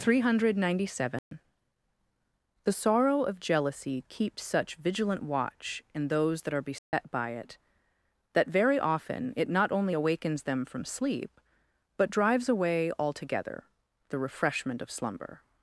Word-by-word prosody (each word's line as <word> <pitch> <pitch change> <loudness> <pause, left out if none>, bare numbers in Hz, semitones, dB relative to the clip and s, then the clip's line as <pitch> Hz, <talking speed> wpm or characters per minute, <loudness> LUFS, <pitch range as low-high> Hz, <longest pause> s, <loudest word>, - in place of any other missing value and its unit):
Three 235 +3 +5
hundred 225 -3 +4
ninety 190 +1 0
seven, - - -5 1.2
The 205 - +3
sorrow 250 +8 +4
of 195 -7 -2
jealousy 140 -6 0
keeps 220 -3 -3
such - - -1
vigilant 190 +4 0
watch 140 -2 -3
in 150 -2 -2
those 155 +2 +1
that 155 -1 -3
are 140 - 0
beset 140 +1 -5
by 120 0 -2
it, 115 -1 -12 0.7
that - - +5
very 250 +9 +5
often 205 - -1
it - - +2
not 195 +5 +3
only 195 -3 +1
awakens 160 -1 0
them 130 -2 -1
from - - -8
sleep, 265 +1 -4 0.6
but 195 -1 +3
drives 225 +5 +3
away 170 -7 +2
altogether 145 -2 -4 0.5
the 140 - -3
refreshment 135 -2 -1
of - - -11
slumber. - - -7
175 Hz, 140 wpm, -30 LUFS, 150-215 Hz, 1.2 s, Three